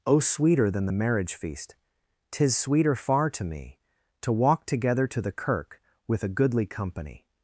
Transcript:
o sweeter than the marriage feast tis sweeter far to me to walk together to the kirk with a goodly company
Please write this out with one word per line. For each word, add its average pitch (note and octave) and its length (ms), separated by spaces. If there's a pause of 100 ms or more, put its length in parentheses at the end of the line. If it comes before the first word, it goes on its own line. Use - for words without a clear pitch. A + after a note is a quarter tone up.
o C#3+ 160
sweeter C#3+ 520
than G2 160
the F#2+ 120
marriage A2 360
feast - 420 (560)
tis C#3 240
sweeter D3 400
far C#3+ 360
to - 120
me C#2+ 360 (420)
to B2 100
walk B2+ 320
together B2 420
to B2+ 140
the G2 120
kirk - 500 (260)
with A2+ 160
a G2 60
goodly A#2 360
company F2 600 (180)